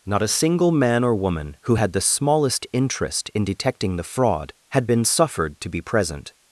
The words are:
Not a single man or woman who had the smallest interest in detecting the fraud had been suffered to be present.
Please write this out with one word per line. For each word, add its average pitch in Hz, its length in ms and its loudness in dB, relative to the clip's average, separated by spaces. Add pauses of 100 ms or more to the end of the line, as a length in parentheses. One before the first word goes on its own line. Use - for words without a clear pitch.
Not 98 180 0
a 110 40 0
single 170 440 2
man 123 320 2
or 120 120 2
woman 82 460 -2
who 120 140 2
had 107 200 2
the 98 80 0
smallest 143 720 0
interest - 640 -2
in 107 80 0
detecting 95 540 -2
the 85 60 -4
fraud 92 500 -2 (180)
had 127 160 0
been 117 180 2
suffered 82 560 0
to - 100 -10
be 85 120 -6
present. 82 520 -2 (180)